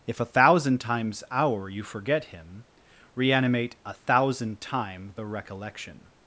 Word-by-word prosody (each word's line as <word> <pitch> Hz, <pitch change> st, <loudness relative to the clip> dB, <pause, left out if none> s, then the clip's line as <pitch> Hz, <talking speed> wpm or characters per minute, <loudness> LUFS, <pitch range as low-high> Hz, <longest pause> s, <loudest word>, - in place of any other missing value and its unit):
If 115 Hz, -, -7 dB
a 120 Hz, -, -1 dB
thousand 130 Hz, +2 st, +6 dB
times 115 Hz, -4 st, -4 dB
hour 125 Hz, -8 st, 0 dB
you 100 Hz, +2 st, -9 dB
forget 140 Hz, +9 st, -3 dB
him, 95 Hz, -, -19 dB, 0.5 s
reanimate 125 Hz, -2 st, +2 dB
a 100 Hz, -, -10 dB
thousand 125 Hz, 0 st, 0 dB
time 100 Hz, -7 st, -7 dB
the 110 Hz, -1 st, -10 dB
recollection. 105 Hz, 0 st, -12 dB
115 Hz, 135 wpm, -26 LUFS, 105-130 Hz, 0.5 s, thousand